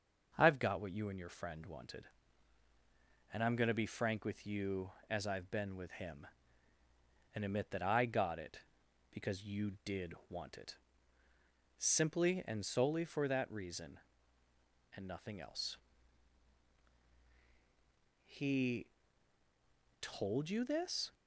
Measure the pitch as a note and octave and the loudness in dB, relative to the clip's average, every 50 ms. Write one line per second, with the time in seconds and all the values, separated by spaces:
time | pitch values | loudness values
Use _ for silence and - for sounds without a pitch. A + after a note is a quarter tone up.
0 | _ _ _ _ _ _ - - C#3 E3 D3 B2+ A#2+ G2+ G2 F2 G#2 G2 F2 G#2+ | _ _ _ _ _ _ 4 8 8 8 8 6 2 2 2 0 -2 -2 -2 -2
1 | G#2+ G2+ G2 F#2+ F2 F2 - - - F2 D#2+ D#2+ D#2+ - D#2+ C2 B1 - - - | -2 -2 -2 -4 -6 -8 -8 -8 -6 -6 -6 -8 -8 -10 -10 -10 -10 -10 -12 -12
2 | - - - _ _ _ _ _ - _ - - _ _ _ - _ _ _ _ | -12 -14 -20 _ _ _ _ _ -20 _ -20 -20 _ _ _ -20 _ _ _ _
3 | - _ - _ _ _ - G#2+ A2+ A#2 A#2+ A#2 A#2 A2+ G#2+ A2 G#2+ G2+ - - | -20 _ -20 _ _ _ -2 2 2 2 4 4 4 4 4 2 0 -2 0 0
4 | A#2+ A2+ A2 G#2+ - A2 F#2+ - - G#2+ G#2 G2+ G2 G2 G2 F#2+ F#2 F#2+ - - | 0 0 0 0 -2 -4 -4 -4 -4 -4 -2 0 0 0 0 -2 -2 -6 -10 -18
5 | - - A2 G#2 G2 G2+ G2 F#2+ F2+ F#2 - G#2+ G2+ G2 F#2+ F#2 F2+ F2 - - | -6 -2 -2 0 0 0 -2 -2 -2 -2 -2 -2 -2 -2 -4 -6 -8 -8 -8 -8
6 | G2 E2+ D2+ C#2+ D#2 - - _ _ _ - - _ _ _ _ _ _ _ _ | -8 -8 -8 -12 -16 -18 -20 _ _ _ -20 -20 _ _ _ _ _ _ _ _
7 | _ _ _ _ - _ - G#2+ G#2 G2 G2 G#2 G2 - - F#2+ F2+ F#2+ G#2+ A#2+ | _ _ _ _ -20 _ -4 -4 -2 0 0 0 -2 -2 -4 -2 2 4 4 4
8 | B2 A#2+ A2 A#2 G2 E2+ E2 D#2+ D#2 - - - - _ _ _ _ _ _ _ | 4 4 4 2 2 2 0 -6 -8 -10 -12 -16 -20 _ _ _ _ _ _ _
9 | _ _ - - - A2+ G2+ F#2 G#2 G#2 G2+ G2+ G#2+ G#2 G2 - _ G2+ G2 F#2+ | _ _ -12 -4 -2 -2 -2 -2 -4 -4 -2 -2 -2 -2 -4 -6 _ -4 -4 -2
10 | F2+ E2+ E2+ - - _ F2+ F2 D#2 C#2 - - - - - - _ _ _ - | -4 -6 -8 -12 -14 _ -8 -8 -8 -8 -12 -14 -14 -14 -16 -18 _ _ _ -20
11 | _ _ _ _ - - - - _ _ _ _ _ _ _ _ - - - - | _ _ _ _ -20 -20 -20 -20 _ _ _ _ _ _ _ _ 2 2 6 6
12 | D#3+ D#3 - E3+ E3+ F3 F#3 F#3 - - A2+ G#2+ F#2+ - - B2+ B2 C#3+ D#3 E3 | 4 4 4 4 4 4 4 2 -2 -2 -2 -2 -2 0 4 4 4 6 4 0
13 | E3+ D#3+ - D3+ C#3+ C3+ C3+ C3 B2+ - G#2+ G#2+ F#2+ F2 D#2+ - E2+ D2 F2+ F2+ | -2 -2 0 0 2 2 2 2 0 0 -4 -6 -6 -4 -6 -8 -8 -10 -12 -18
14 | - _ _ _ _ _ _ _ _ _ _ _ _ _ _ _ _ _ - - | -20 _ _ _ _ _ _ _ _ _ _ _ _ _ _ _ _ _ -12 -10
15 | F#2+ F#2 F2 - - A2+ G#2+ F#2 C#2+ G#1 - - - - - - - _ - - | -8 -6 -8 -6 -6 -8 -8 -6 -8 -8 -6 -6 -6 -6 -6 -10 -16 _ -20 -20
16 | - - _ - - - _ - - - _ _ _ _ _ _ - - _ _ | -20 -20 _ -20 -20 -20 _ -20 -20 -20 _ _ _ _ _ _ -20 -20 _ _
17 | _ _ - - - - - - - - - - _ _ _ _ _ _ _ _ | _ _ -20 -20 -20 -20 -20 -20 -20 -20 -20 -20 _ _ _ _ _ _ _ _
18 | _ _ _ _ _ - - - D3 C#3 C#3 C3+ C3 B2 A#2+ A2 - - _ _ | _ _ _ _ _ -20 -8 -2 0 2 4 4 4 2 2 -2 -4 -8 _ _
19 | _ _ _ _ _ _ _ _ _ _ _ _ _ _ _ _ _ _ _ _ | _ _ _ _ _ _ _ _ _ _ _ _ _ _ _ _ _ _ _ _
20 | - - - - A2 G2 G#2 C3+ D3+ D#3+ G3 A3+ B3 B3 D4 D#4+ F4+ F4 - - | -10 -10 -4 -2 -2 2 2 0 2 2 0 0 2 2 0 0 0 0 -2 -4
21 | - - - _ _ | -4 -4 -8 _ _